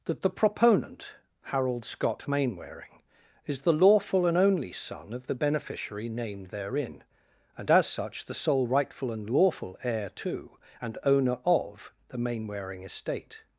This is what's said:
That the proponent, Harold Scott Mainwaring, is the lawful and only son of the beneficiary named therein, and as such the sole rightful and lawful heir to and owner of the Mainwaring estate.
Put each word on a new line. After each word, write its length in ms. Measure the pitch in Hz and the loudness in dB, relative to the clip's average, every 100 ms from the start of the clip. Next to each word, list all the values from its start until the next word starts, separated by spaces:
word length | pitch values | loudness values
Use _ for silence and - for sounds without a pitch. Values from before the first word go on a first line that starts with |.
That 160 | - - | -4 -2
the 100 | 175 | -2
proponent, 800 | - 214 - 240 190 - - - - _ _ | 2 0 6 6 6 2 -12 -18 -20 _ _
Harold 420 | - 135 131 120 | -4 0 0 -2
Scott 420 | 110 - 123 - - | -6 -2 -2 0 -2
Mainwaring, 760 | 143 135 90 73 80 - - _ _ _ _ - | 0 0 -2 -10 -14 -16 -20 _ _ _ _ -8
is 180 | 139 | -2
the 100 | 180 | 0
lawful 520 | 156 190 208 - 190 175 | 6 6 6 4 2 4
and 120 | 170 | 4
only 340 | 196 190 95 | 4 4 -2
son 400 | - - 76 85 | -8 -10 -10 -8
of 160 | 123 127 | -8 -4
the 80 | 131 | 0
beneficiary 720 | 147 151 - 151 - 104 117 | 0 0 -2 -8 -6 -6 -4
named 440 | 113 113 98 95 | -4 -4 -6 -8
therein, 520 | 104 98 135 123 120 - _ _ _ _ - | -6 -4 -2 -4 -8 -20 _ _ _ _ -8
and 120 | 107 | 4
as 160 | 175 - | 4 4
such 380 | - 104 - | -4 -6 -8
the 100 | - | -12
sole 320 | 131 - 135 120 | -4 0 0 2
rightful 460 | 135 143 - 127 | 0 0 -4 -6
and 180 | 110 104 | -4 -2
lawful 480 | 135 185 - 98 92 | 4 2 2 -12 -6
heir 260 | 123 113 101 | -4 -4 -6
to 460 | - 185 131 - _ - - | -6 -6 -6 -10 _ -20 -10
and 180 | 117 - | -10 -2
owner 340 | 139 139 127 123 | 2 4 4 0
of 480 | - 170 85 - - _ _ | 2 2 2 -12 -20 _ _
the 100 | 120 | -6
Mainwaring 640 | 120 117 107 101 95 95 | -4 -4 -4 -6 -6 -8
estate. 640 | 92 - - 131 - - _ | -10 -10 -6 -6 -8 -20 _